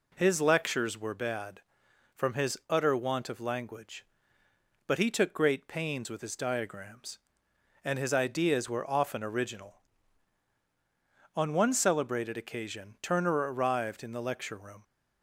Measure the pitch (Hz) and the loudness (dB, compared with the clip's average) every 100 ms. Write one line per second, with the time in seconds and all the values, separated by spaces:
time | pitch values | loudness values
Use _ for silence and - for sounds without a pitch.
0 | _ - 185 170 151 160 - 127 117 107 | _ 2 2 4 6 6 4 -2 -2 -4
1 | 110 101 120 110 101 98 _ _ _ _ | -6 -4 -4 -4 -8 -14 _ _ _ _
2 | _ - 135 117 135 - - 160 151 131 | _ -2 -2 0 -2 -2 0 2 4 2
3 | 127 131 120 117 117 123 117 113 110 - | 0 -2 -4 -6 -4 -4 -6 -14 -14 -18
4 | _ _ _ _ _ _ _ _ - 143 | _ _ _ _ _ _ _ _ -2 2
5 | 226 - 185 - 151 135 - 160 160 139 | 2 4 2 4 4 4 -4 -6 -4 -4
6 | 117 110 113 - 127 123 107 98 98 117 | -6 -10 -10 -6 -2 -2 -4 -10 -14 -16
7 | - - _ _ _ _ _ _ - 135 | -16 -16 _ _ _ _ _ _ -4 -2
8 | 135 135 127 156 170 135 113 117 131 139 | 2 2 2 0 2 2 0 -6 0 0
9 | 143 117 107 117 120 110 98 _ _ _ | 0 -2 -4 -2 -2 -6 -16 _ _ _
10 | _ _ _ _ _ _ _ _ _ _ | _ _ _ _ _ _ _ _ _ _
11 | _ _ - - 156 151 233 254 190 156 | _ _ -8 -2 0 4 4 4 4 4
12 | 127 120 113 117 - 120 110 107 98 107 | 2 -2 0 -4 -4 -8 -8 -10 -14 -14
13 | - 175 175 151 139 127 127 127 110 - | -2 0 2 0 0 0 2 2 -2 -6
14 | 117 120 120 123 - 101 101 101 _ _ | -8 -4 -4 -4 -8 -10 -14 -20 _ _
15 | _ _ | _ _